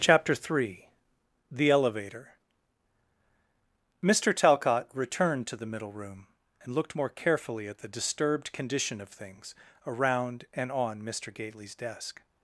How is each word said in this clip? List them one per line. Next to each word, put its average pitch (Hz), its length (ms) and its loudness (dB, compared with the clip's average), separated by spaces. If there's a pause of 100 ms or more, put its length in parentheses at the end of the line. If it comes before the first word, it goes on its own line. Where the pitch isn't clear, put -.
CHAPTER 160 300 8
three 120 540 -4 (640)
The 147 180 2
Elevator 117 600 2 (1700)
Mister 202 320 4
Talcott 139 640 4
returned 131 500 -2
to - 100 -10
the 110 120 -10
middle 110 240 -8
room 101 340 -14 (380)
and 123 100 -10
looked 151 240 -4
more 139 140 -2
carefully 120 580 0
at 104 120 -12
the 113 80 -14
disturbed 147 680 -2
condition 127 480 -4
of 98 80 -14
things - 440 -18 (320)
around 123 680 -2
and 131 180 -6
on 113 320 -4
Mister 110 260 -8
Gately's 107 440 -12
desk. - 480 -12 (220)